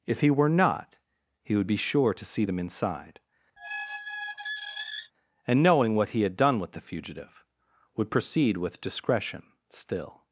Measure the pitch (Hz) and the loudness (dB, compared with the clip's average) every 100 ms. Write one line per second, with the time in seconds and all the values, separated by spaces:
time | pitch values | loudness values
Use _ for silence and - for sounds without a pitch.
0 | - 120 147 139 147 165 180 78 - _ | -4 2 4 6 4 6 4 2 -8 _
1 | _ _ _ _ - 104 98 104 - 147 | _ _ _ _ 0 2 2 0 2 4
2 | 123 95 - - 101 90 87 - 104 76 | 4 0 -6 -2 0 0 -4 -4 -4 -4
3 | 80 - _ _ _ - 807 831 807 831 | -12 -20 _ _ _ -18 -10 -8 -8 -12
4 | 831 831 831 831 807 831 831 855 855 - | -12 -10 -10 -10 -10 -10 -10 -12 -10 -12
5 | - _ _ _ - 127 170 160 117 107 | -14 _ _ _ 0 4 6 4 4 2
6 | 104 117 101 92 139 120 87 85 - 82 | 0 0 0 2 2 2 -4 -10 -10 -10
7 | 73 76 - - _ _ _ _ _ - | -10 -14 -16 -20 _ _ _ _ _ -4
8 | 107 123 - 160 127 90 90 - 95 - | 0 0 0 2 2 2 -4 -6 -8 -4
9 | - 117 - 78 _ _ _ - - 90 | 0 0 -2 -12 _ _ _ -16 -6 -6
10 | 73 - _ | -6 -14 _